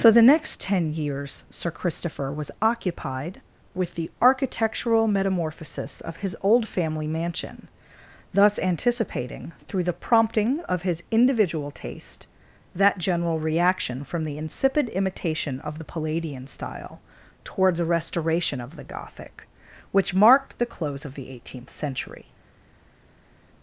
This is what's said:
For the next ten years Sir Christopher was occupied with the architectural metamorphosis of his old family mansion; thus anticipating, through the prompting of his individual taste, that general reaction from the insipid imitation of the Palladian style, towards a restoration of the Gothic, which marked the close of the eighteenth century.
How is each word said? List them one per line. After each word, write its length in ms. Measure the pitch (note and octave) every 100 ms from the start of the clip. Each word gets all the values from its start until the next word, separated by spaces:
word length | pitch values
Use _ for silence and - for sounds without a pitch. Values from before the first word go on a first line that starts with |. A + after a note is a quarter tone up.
For 80 | A#3
the 140 | A3
next 360 | A3+ D#4+ - -
ten 300 | - F#3+ D#3+
years 560 | D#3 D3 C#3 C#3+ - -
Sir 180 | - -
Christopher 640 | - F3 - E3 - C#3
was 160 | D3 D3+ -
occupied 840 | A3 A#3 F3+ - - C3 D3+ - _ _ _
with 180 | F3+ F3
the 160 | - D#3+ _
architectural 880 | B3 C4 B3 - A3 - A#3 A3+ A3+
metamorphosis 920 | G3+ F#3+ F#3 D#3 - D#3+ - D#3 -
of 160 | - -
his 180 | G3 -
old 260 | G3 A#3+ A3
family 400 | - D#3+ D#3 D3+
mansion; 640 | D#3+ E3+ - - - - _ - - - - -
thus 240 | F#3+ G3+ -
anticipating, 960 | F#3 E3+ A#3+ - G3 D3+ B2 B2 D#3+ -
through 200 | - F#3+
the 100 | F3
prompting 680 | E3+ - A3+ A3 A3 G#3+ D4 -
of 140 | F3+
his 220 | F#3 E3 -
individual 580 | A3+ B3+ A#3 F#3 D#3+ C#3+
taste, 560 | - B2 D3+ - - - _ _ _ _
that 240 | F3+ G3+ G3
general 420 | F#3+ F3 E3+ D#3+
reaction 640 | D#3 D#3+ F3 F#3 - C#3
from 200 | C#3+ E3
the 160 | D3+ D3
insipid 500 | D#3+ - C4+ D4+ B3
imitation 680 | F#3+ F#3+ - E3 D#3 - B2+
of 220 | - D3+
the 60 |
Palladian 600 | D#3+ D#3+ D#3 D#3+ E3 C3+ C3
style, 560 | - B2 B2 - - - - - _
towards 380 | - - F#3 E3+
a 40 |
restoration 760 | E3 E3 - F3 D#3+ E3 - C3
of 160 | B2 D3
the 80 |
Gothic, 640 | B2+ - - - - - - _ - - -
which 240 | G3 -
marked 440 | F#3 G#3+ C4+ - -
the 120 | A#3+
close 340 | - D3+ C#3
of 100 | C#3
the 140 | C#3 B2+
eighteenth 420 | B2+ - B2+ -
century. 580 | - C#3 C3 - - - _ _ _ _ _ _ _ _ _ _ _ _ _